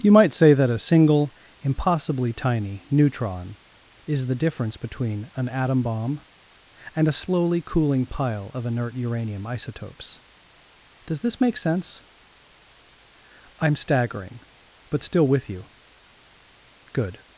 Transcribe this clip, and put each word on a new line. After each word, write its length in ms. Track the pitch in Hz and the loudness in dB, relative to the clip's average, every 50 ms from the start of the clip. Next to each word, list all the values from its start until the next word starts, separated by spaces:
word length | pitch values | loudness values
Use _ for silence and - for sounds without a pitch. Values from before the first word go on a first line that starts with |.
| - | 8
You 80 | 208 | 8
might 220 | 208 214 214 160 - | 8 8 8 6 4
say 220 | - 165 151 143 | 6 8 8 8
that 160 | 135 139 120 | 6 4 2
a 80 | 117 110 | 0 -2
single, 520 | - - 170 160 160 151 151 147 147 139 - - - - - - | 0 4 6 6 6 6 6 2 2 -2 -6 -18 -20 -20 -20 -6
impossibly 720 | - 135 135 - - 190 175 151 - - 147 127 123 120 117 | -4 -2 -2 0 0 0 0 0 -2 -4 -2 -2 -2 -4 -4
tiny, 540 | - - 131 120 113 104 98 98 98 - - | -2 -2 -2 0 0 -2 -6 -8 -10 -6 0
neutron 680 | 139 147 147 143 - - 123 101 92 90 92 95 104 - - - - - _ _ _ - - | 2 4 4 4 2 -2 -6 -6 -6 -8 -10 -12 -14 -16 -20 -20 -20 -20 _ _ _ -18 -8
is 180 | - 151 139 127 | -6 -4 -4 -2
the 80 | 123 131 | -4 -2
difference 420 | 123 151 160 - - 123 107 - | 0 -2 -2 -2 -2 -4 -4 -4
between 540 | - - 117 - - 127 113 107 104 107 - - | -8 -10 -12 -6 -6 -4 -4 -4 -6 -8 -8 -6
an 120 | - 127 | -6 -6
atom 360 | 123 120 131 131 131 131 131 | -4 -4 -4 -2 0 0 0
bomb 400 | 120 117 113 110 110 123 147 147 - - - _ - _ - - - - - - - - - | 0 -2 -4 -4 -4 -4 -6 -8 -10 -20 -20 _ -20 _ -20 -20 -20 -20 -20 -20 -20 -10 -2
and 100 | 160 156 | 0 0
a 60 | 156 | 0
slowly 500 | 147 - - - 185 175 175 170 175 175 | 0 -2 -4 -2 -2 0 0 0 -2 -2
cooling 460 | - - - 165 156 143 139 131 127 | -4 -2 0 0 2 2 2 0 0
pile 460 | - - - 139 123 110 104 98 - - | -2 -4 -4 -4 -4 -4 -6 -8 -8 -10
of 100 | 127 117 | -6 -4
inert 300 | 120 117 120 120 120 117 | -4 -2 -2 -4 -4 -6
uranium 500 | 127 120 120 117 117 113 110 104 98 98 | -6 -4 -4 -4 -4 -4 -6 -6 -8 -8
isotopes. 760 | 113 123 117 - - 110 - - 95 - - - - - - - - - - - - - - - - - - - - - - - | -8 -8 -8 -8 -10 -12 -12 -14 -14 -14 -12 -12 -12 -12 -14 -20 -20 -20 -20 -20 -20 -20 -20 -20 -20 -20 -20 -20 -20 -20 -20 -10
Does 140 | - 160 143 | -8 -8 -4
this 220 | - 240 - - | -4 -4 0 0
make 160 | 254 247 226 | 0 0 0
sense?" 480 | - - 165 165 190 170 - - - - - - - - - - - - - - - - - - - - - - _ - - _ - - - - - - - - - | -2 -2 -2 -2 -2 -2 -6 -10 -12 -16 -20 -20 -20 -20 -20 -20 -20 -20 -20 -20 -20 -20 -20 -20 -20 -20 -20 -20 _ -20 -20 _ -20 -20 -20 -20 -20 -20 -20 -8 -2
"I'm 160 | 165 151 147 | 0 0 0
staggering, 640 | - - - 151 127 120 117 - 104 92 90 - 117 - - - - - - _ _ - - | 0 0 0 2 2 2 0 -4 -10 -12 -12 -16 -20 -20 -20 -20 -20 -20 -20 _ _ -10 -6
but 140 | 151 143 | -6 -4
still 240 | - - - 175 156 | -4 0 2 2 4
with 220 | 131 139 139 - - | 4 2 0 0 -6
you." 180 | 98 92 95 - - - _ - _ _ - - - - _ - _ _ _ - - _ _ - - - - - | -12 -12 -12 -18 -20 -20 _ -20 _ _ -20 -20 -20 -20 _ -20 _ _ _ -20 -20 _ _ -20 -20 -20 -20 -6
"Good. 260 | - 135 113 92 92 - - - - | -4 -4 -4 -4 -8 -14 -20 -20 -20